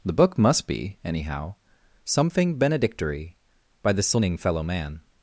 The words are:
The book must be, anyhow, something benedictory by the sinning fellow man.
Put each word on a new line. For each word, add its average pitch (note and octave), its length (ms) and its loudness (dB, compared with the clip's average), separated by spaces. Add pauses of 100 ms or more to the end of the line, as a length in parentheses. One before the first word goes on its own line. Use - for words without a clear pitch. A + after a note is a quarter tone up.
The F2+ 100 -4
book F3 240 4
must A#2+ 300 4
be, D2 360 -6
anyhow, D#2 520 -6 (500)
something E3+ 520 0
benedictory G#2 800 -2 (460)
by G#2 100 2
the G2 100 0
sinning F#2+ 340 0
fellow E2 260 0
man. D#2+ 380 -6 (220)